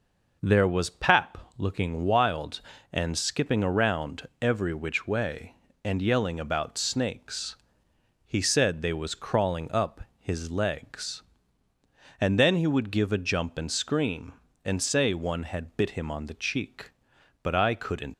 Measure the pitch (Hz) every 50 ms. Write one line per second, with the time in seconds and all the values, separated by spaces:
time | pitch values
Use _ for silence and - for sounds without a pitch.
0 | _ _ _ _ _ _ _ _ - 98 104 101 98 92 87 90 87 - - _
1 | - - 180 135 87 - - - - - _ - 101 95 - - 95 85 82 82
2 | 85 92 107 120 123 113 85 78 76 76 - - - - - - _ _ - -
3 | 85 85 82 - - - - - 147 - 127 107 98 92 90 104 113 110 92 80
4 | 78 76 - - - - _ _ 117 120 120 104 98 87 80 76 78 80 - -
5 | - - 101 117 117 82 73 - - - - _ _ _ _ _ - 104 95 92
6 | 95 107 123 127 110 90 85 82 78 73 80 78 76 - - - - - - 127
7 | 127 104 - - _ - - - - - - _ _ _ _ _ _ _ _ _
8 | _ _ _ _ _ _ - 104 92 - - 147 131 101 85 78 80 85 82 78
9 | 78 78 - - - - - 113 101 92 87 82 80 - - 113 107 92 - -
10 | - _ _ _ _ - 87 80 85 82 85 95 104 98 76 - - - - -
11 | - - - - _ _ _ _ _ _ _ _ _ _ _ _ _ _ _ _
12 | - - - - 104 95 98 104 135 165 190 175 165 156 139 135 113 98 98 107
13 | 104 95 104 95 90 - 104 87 82 82 - 80 80 80 - - - - 147 156
14 | 151 113 85 80 - - - - _ _ _ _ _ - 95 90 - - - 143
15 | 139 113 92 85 82 87 85 85 82 82 - 87 82 82 _ - 104 - - 90
16 | 80 78 76 76 76 76 80 _ - - - 135 104 - _ - - - _ _
17 | _ _ _ _ _ _ _ _ _ 87 82 90 101 113 117 - - - 90 -
18 | 73 69 -